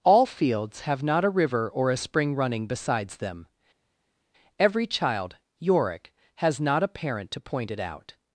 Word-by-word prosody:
all 210 Hz, +8 st, +9 dB
fields 110 Hz, -, -2 dB
have 145 Hz, -2 st, -2 dB
not 155 Hz, +4 st, +3 dB
a 200 Hz, -, +5 dB
river 140 Hz, -, +1 dB
or 130 Hz, +4 st, +1 dB
a 125 Hz, -, +1 dB
spring 145 Hz, +3 st, 0 dB
running 120 Hz, -5 st, -1 dB
besides 115 Hz, -4 st, -3 dB
them; 85 Hz, -5 st, -9 dB, 1.1 s
every 210 Hz, +4 st, +4 dB
child, 95 Hz, -, -1 dB, 0.2 s
Yorick, 175 Hz, +1 st, +1 dB, 0.2 s
has 160 Hz, -3 st, +1 dB
not 145 Hz, +3 st, +2 dB
a 195 Hz, -, +3 dB
parent 125 Hz, -, -6 dB
to -, -, -6 dB
point 125 Hz, -6 st, -5 dB
it 105 Hz, -1 st, -6 dB
out. 85 Hz, -7 st, -9 dB
135 Hz, 165 wpm, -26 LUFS, 110-165 Hz, 1.1 s, all